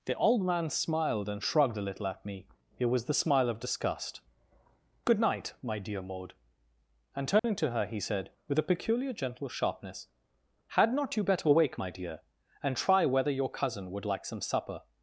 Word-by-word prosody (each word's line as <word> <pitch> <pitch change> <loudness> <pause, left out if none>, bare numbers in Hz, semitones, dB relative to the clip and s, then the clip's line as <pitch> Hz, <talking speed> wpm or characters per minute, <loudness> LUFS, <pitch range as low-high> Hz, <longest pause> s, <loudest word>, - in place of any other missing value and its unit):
The - - -1
old 230 -2 +4
man 175 -3 0
smiled 155 -12 0
and 105 0 -5
shrugged 135 -3 +3
a - - -2
little 100 0 -4
at 95 0 -7
me 100 -6 -8 0.3
it 125 - +2
was 120 -1 +1
the 150 - 0
smile 140 -4 +4
of 115 -2 -2
disgust. 125 - -3 0.8
'Good - - +5
night, - - +1
my 110 -3 -3
dear 100 -1 -5
Maud;' 95 0 -9 0.8
and 140 0 -3
turning 215 - +4
to 155 -7 +1
her, 120 -1 0
he 110 - -5
said, 95 -1 -3 0.2
with 140 - -1
a 155 - +2
peculiar 235 +9 0
gentle 130 - -5
sharpness, - - -4 0.6
'Had 225 - +5
not 285 +1 -1
you 215 - +1
better 190 -6 +2
wake, 145 -1 +5
my 95 - -4
dear, 90 -3 -8 0.4
and 135 -3 0
try 190 +6 +5
whether 135 +2 +3
your 135 -1 -1
cousin 105 -9 -3
would 100 0 -6
like - - -2
some - - -6
supper?' - - -3
130 Hz, 190 wpm, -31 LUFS, 105-165 Hz, 0.8 s, Good